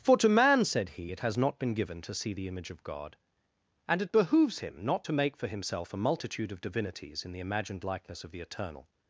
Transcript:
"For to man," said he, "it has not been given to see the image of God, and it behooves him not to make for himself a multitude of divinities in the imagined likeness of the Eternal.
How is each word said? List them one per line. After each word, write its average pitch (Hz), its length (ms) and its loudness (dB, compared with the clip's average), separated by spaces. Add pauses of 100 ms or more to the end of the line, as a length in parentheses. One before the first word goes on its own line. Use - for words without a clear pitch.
"For 262 160 8
to 226 120 6
man," 240 360 6
said 107 260 0
he, 87 220 -8
"it 92 100 -8
has 110 160 0
not 127 220 2
been 120 160 0
given 87 280 -2
to 101 120 -10
see - 180 -6
the 95 140 -6
image 92 240 -8
of 82 140 -14
God, 76 320 -10 (720)
and 175 120 2
it 196 120 -6
behooves 226 480 4
him 78 240 -8
not 156 200 0
to 156 100 -4
make 143 240 0
for 120 100 -4
himself 98 460 -6
a 98 40 -6
multitude 113 540 -2
of 95 80 -10
divinities 95 640 -6
in 90 80 -10
the 90 80 -10
imagined 98 440 -4
likeness 95 420 -8
of 82 60 -16
the 87 100 -10
Eternal. 78 460 -10 (220)